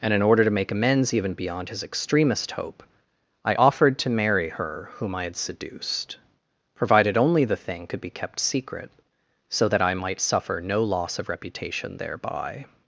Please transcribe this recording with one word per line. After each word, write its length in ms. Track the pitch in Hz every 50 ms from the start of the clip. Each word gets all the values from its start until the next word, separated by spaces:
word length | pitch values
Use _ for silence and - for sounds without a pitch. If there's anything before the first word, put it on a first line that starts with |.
And 120 | - 110 107
in 80 | 101
order 220 | 101 107 113 113 110
to 60 | 107
make 220 | 104 95 98 -
amends 420 | 104 104 113 123 139 135 127 113 -
even 200 | 110 95 95 90
beyond 360 | - 92 87 87 90 90 -
his 140 | - - -
extremest 680 | - - - - - 147 151 156 139 110 - - -
hope, 320 | - - 87 82 - - - _ _ _ _ _ _ _ _ _ _ _ _
I 100 | 107 104
offered 460 | - 123 135 - - 151 143 131 -
to 100 | - 131
marry 400 | 117 110 107 107 104 95 82 80
her 420 | - - 87 78 76 78 85 - -
whom 200 | - 120 101 95
I 100 | 92 90
had 100 | 87 87
seduced, 840 | - - - - _ - - - - - - - - - - - - _ _ _ _ _ _ _ _ _ _ _
provided 420 | - - 104 113 107 101 104 98
only 280 | 113 123 156 170 160 135
the 120 | 104 101
thing 300 | - - - 90 87 87
could 140 | - - 98
be 80 | - 87
kept 300 | _ - - - - -
secret, 520 | - - - 131 127 - - 85 82 - _ _ _ _ _ _ _ _ _ _ _ _
so 180 | - - 113 104
that 120 | 101 95
I 140 | 92 90 92
might 260 | 92 92 92 95 -
suffer 400 | - - 120 101 - - 92 85
no 220 | 87 95 101 107 113
loss 360 | 104 95 90 87 87 - -
of 100 | 101 -
reputation 680 | 87 - - 90 _ - 87 82 - - - - 95
thereby. 680 | - - 80 80 80 - 85 - 73 71 - 104 135 135 - _ _ _